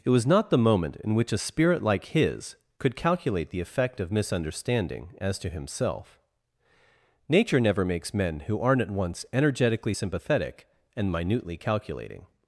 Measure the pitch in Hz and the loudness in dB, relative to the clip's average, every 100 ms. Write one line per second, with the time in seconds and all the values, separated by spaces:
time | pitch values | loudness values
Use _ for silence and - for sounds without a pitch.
0 | - 123 117 190 - 143 113 104 80 - | 4 4 6 2 4 4 6 4 2 -6
1 | 107 110 117 104 - - 165 175 104 98 | -2 0 0 -2 -4 2 2 2 2 0
2 | - 160 98 55 - - _ _ 131 - | 0 2 2 0 -12 -18 _ _ -2 0
3 | 170 180 139 92 76 90 85 - 127 - | 0 0 0 -2 -2 -6 -4 -2 -2 -2
4 | 87 107 101 92 78 - - 120 85 58 | -2 -2 0 -2 -4 -6 -2 0 -2 -6
5 | 78 - 95 101 95 78 69 - 117 58 | -12 -6 -4 -4 -6 -8 -10 -4 -4 -4
6 | - _ _ _ _ _ _ _ _ _ | -12 _ _ _ _ _ _ _ _ _
7 | _ _ - 170 - 139 110 98 90 87 | _ _ 2 2 4 4 4 2 0 -2
8 | - 104 92 76 76 104 123 131 107 101 | -2 -2 0 -2 -4 -2 2 2 0 -2
9 | 87 87 - 127 147 127 120 113 117 98 | -2 -4 -6 0 0 2 0 2 -2 -4
10 | 95 87 - 139 71 - _ _ _ - | -4 -6 -2 -2 -2 -10 _ _ _ -4
11 | 98 85 85 117 85 85 - 107 - 67 | -2 0 0 -2 -4 -8 -2 -4 -4 -10
12 | 53 50 87 _ | -10 -14 -18 _